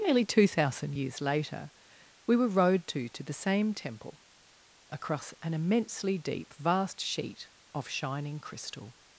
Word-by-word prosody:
Nearly 275 - +5
two 210 0 +7
thousand 150 -3 0
years 135 0 -4
later 145 +1 -2 0.5
we 235 - +6
were 245 +1 +5
rowed 185 -3 +5
to 125 -5 -4
to - - -10
the 150 - -7
same 205 +6 +2
temple, 125 - -10 0.7
across - - -5
an 165 0 -3
immensely 195 +3 +1
deep, 160 - -6
vast 175 +5 +1
sheet - - -4 0.2
of - - -5
shining 145 +2 -4
crystal. - - -10
170 Hz, 145 wpm, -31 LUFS, 145-200 Hz, 0.7 s, two